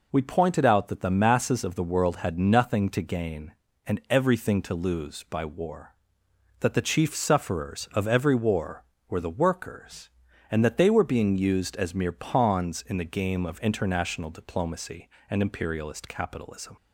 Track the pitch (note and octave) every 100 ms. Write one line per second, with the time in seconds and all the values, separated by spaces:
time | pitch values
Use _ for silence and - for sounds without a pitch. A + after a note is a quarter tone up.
0 | _ C#3 C3+ - F3+ F3 C3 G#2 - F2+
1 | F#2 F#2+ A2 B2 - B2 F#2+ F2 F2 F2+
2 | F2+ E2+ F#2 E2 F#2+ A#2 B2 G#2+ G2 -
3 | E2 F2+ E2 D#2 D#2 _ _ _ - G#2
4 | _ C3 C3 A#2+ - G2+ - F2 F2+ E2+
5 | D2 - - D#2+ D#2+ D2+ D#2+ D2+ - _
6 | _ _ _ _ _ _ A#2+ - - -
7 | D#3+ - - D3 - F2 C#2+ - - G#2+
8 | G2+ B2 D3 B2+ A2+ F#2 D#2 D#2+ _ _
9 | _ F#2 E2+ F#2 F3+ F#3 - - - -
10 | - _ _ _ _ A2 A2+ - F#3 A3
11 | D#3 B2 G2+ F#2+ F#2+ F#2+ F2+ - F2+ F#2+
12 | F2 E2 - C3+ A#2 F#2 F2 D#2+ - G2
13 | D#2+ G2+ F#2 F#2 F2 E2 A2 A2 G2+ F2
14 | F2 - E2 D#2+ - F#2 E2+ E2 - E2
15 | - _ _ G2+ G2+ - E2+ D#2+ D2+ -
16 | - - - - - - - F#2+ _